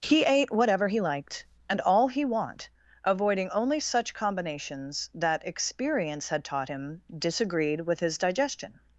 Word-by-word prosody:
He 300 +1 +6
ate 275 -1 +5
whatever 210 -3 +4
he 220 +3 +1
liked, 145 -7 -4 0.2
and 195 - +1
all 210 +8 +6
he 280 +2 -1
want, 225 -4 -3 0.4
avoiding 195 -1 +2
only 255 +10 +1
such 240 -5 0
combinations 150 -8 -4
that 165 -1 0
experience 175 - -2
had 155 -2 -1
taught 140 0 -4
him 145 +4 -9 0.2
disagreed 165 -2 0
with 170 0 -2
his 165 -2 0
digestion. 190 - -1
185 Hz, 145 wpm, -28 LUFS, 155-230 Hz, 0.4 s, He